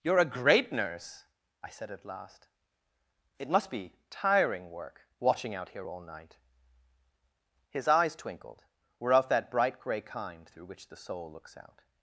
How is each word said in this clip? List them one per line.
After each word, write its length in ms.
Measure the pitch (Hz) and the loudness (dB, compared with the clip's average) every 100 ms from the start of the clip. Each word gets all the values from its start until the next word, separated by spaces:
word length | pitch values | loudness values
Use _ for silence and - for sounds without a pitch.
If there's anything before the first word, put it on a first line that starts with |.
'You're 140 | 160 185 | 4 4
a 80 | |
great 460 | 160 117 123 214 - | 4 4 6 6 6
nurse!' 540 | 123 98 87 - - _ _ _ _ | -2 -2 -4 -12 -18 _ _ _ _
I 60 | - | -18
said 220 | - 110 | -14 -12
at 140 | 95 | -12
last. 420 | 101 95 98 - _ _ _ _ _ _ _ _ _ _ | -12 -14 -14 -20 _ _ _ _ _ _ _ _ _ _
'It 120 | 131 | 0
must 200 | 185 - | 0 0
be 240 | 110 92 _ _ | -10 -10 _ _
tiring 640 | - 196 196 151 92 90 | -4 2 2 2 -2 -8
work, 360 | 85 78 - _ _ | -12 -12 -16 _ _
watching 340 | 123 127 120 | 2 2 -2
out 160 | 98 90 | -8 -8
here 180 | 101 90 | -10 -10
all 140 | 90 | -12
night.' 380 | 85 78 80 _ _ _ _ _ _ _ _ _ _ _ _ _ _ | -14 -16 -18 _ _ _ _ _ _ _ _ _ _ _ _ _ _
His 160 | 143 139 | -4 4
eyes 300 | 160 170 - | 4 4 -2
twinkled; 480 | 117 87 57 - _ _ _ _ | -12 -12 -16 -20 _ _ _ _
were 140 | 123 | 4
of 160 | 131 131 | 4 6
that 240 | 120 113 | 0 2
bright 280 | 123 123 131 | 0 0 -2
gray 220 | 131 110 | -6 -6
kind 480 | - 123 98 82 82 | -6 -10 -10 -12 -20
through 180 | - 90 | -18 -16
which 220 | 92 - | -16 -16
the 80 | - | -18
soul 340 | - 92 82 | -10 -10 -10
looks 240 | 78 - - | -14 -18 -20
out. 260 | 50 _ _ _ | -20 _ _ _